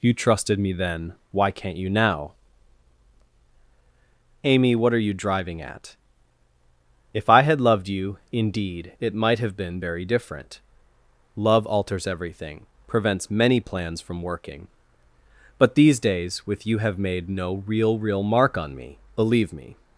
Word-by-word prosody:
You 120 -1 +4
trusted 105 -3 +2
me 100 -2 -1
then, 85 -2 -5 0.2
why 100 0 +1
can't 95 -2 -9
you 95 0 -6
now?'' 95 -7 +1 2.1
Amy, 130 -3 +5
what 120 +1 +3
are 115 -2 +1
you 105 - -1
driving 95 -3 -4
at?' - - -15 1.2
If - - -5
I - - +10
had 155 0 +3
loved 110 -6 +3
you, 95 0 -5
indeed, 100 -6 -4
it 115 -3 -3
might 110 +2 +2
have 110 -6 -4
been 90 -2 -7
very 90 0 -6
different. 120 +5 -5 0.7
Love 110 +1 +3
alters 100 -4 -3
everything, 85 -4 -8 0.2
prevents 105 -5 -1
many 120 +3 +4
plans 90 -6 -7
from 85 0 -10
working. 85 -1 -10 0.9
But - - +5
these 145 -3 +7
days 90 -3 -2
with 105 +2 -6
you 110 -1 0
have 105 -3 -2
made 90 -2 -4
no 95 0 -5
real 110 0 +1
real 105 -2 -2
mark 120 +5 +3
on 70 -4 -6
me, 65 -2 -17 0.2
believe 110 -4 +2
me. 65 -6 -17
100 Hz, 145 wpm, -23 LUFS, 90-110 Hz, 2.1 s, I